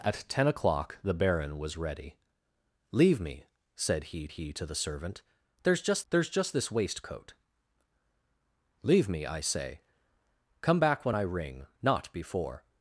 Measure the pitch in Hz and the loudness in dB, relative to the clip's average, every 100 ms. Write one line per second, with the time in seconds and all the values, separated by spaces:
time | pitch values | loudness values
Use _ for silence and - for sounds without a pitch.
0 | 107 - - - 143 - 95 73 - - | 0 -2 -4 2 2 4 2 2 -2 -4
1 | 98 85 95 85 73 76 76 78 80 73 | -2 2 4 4 0 -4 -6 -4 -6 -6
2 | 85 _ _ _ _ _ _ _ _ 117 | -12 _ _ _ _ _ _ _ _ 6
3 | 185 135 80 71 - _ _ - - 80 | 6 6 -2 -8 -16 _ _ -6 0 0
4 | 69 85 76 - 78 - 82 78 - 73 | -2 -8 -8 -8 -8 -8 -6 -6 -6 -6
5 | 85 - _ _ _ _ 180 175 - 196 | -8 -10 _ _ _ _ 0 2 2 -2
6 | - 170 160 - 185 139 - 113 95 - | 0 0 0 -2 0 -2 -2 0 0 -4
7 | - - - - _ _ _ _ _ _ | -10 -14 -14 -20 _ _ _ _ _ _
8 | _ _ _ _ _ _ _ _ 113 190 | _ _ _ _ _ _ _ _ 4 4
9 | 110 80 69 80 - - 67 64 _ _ | 4 -2 -4 -4 -2 -4 -4 -10 _ _
10 | _ _ _ _ _ _ - 170 156 143 | _ _ _ _ _ _ 2 4 4 2
11 | 123 104 95 87 73 65 69 _ 127 107 | 0 0 0 -2 -6 -10 -16 _ 0 0
12 | - 87 80 92 73 65 _ _ | -2 -10 -4 -4 -4 -10 _ _